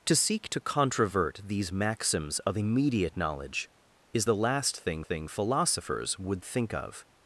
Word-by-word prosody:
To 165 Hz, -, +5 dB
seek 215 Hz, +9 st, +4 dB
to -, -, -1 dB
controvert 115 Hz, -12 st, +1 dB
these 100 Hz, -2 st, -3 dB
maxims 95 Hz, -7 st, +1 dB
of -, -, -2 dB
immediate 115 Hz, 0 st, +2 dB
knowledge 70 Hz, -3 st, -3 dB, 0.4 s
is 115 Hz, -2 st, +2 dB
the 115 Hz, 0 st, +4 dB
last 120 Hz, +5 st, +2 dB
thing 80 Hz, -3 st, -4 dB
thing 80 Hz, -1 st, -5 dB
philosophers -, -, +1 dB
would 95 Hz, -1 st, -5 dB
think 120 Hz, -3 st, -2 dB
of. -, -, -7 dB
105 Hz, 150 wpm, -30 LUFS, 90-120 Hz, 0.4 s, To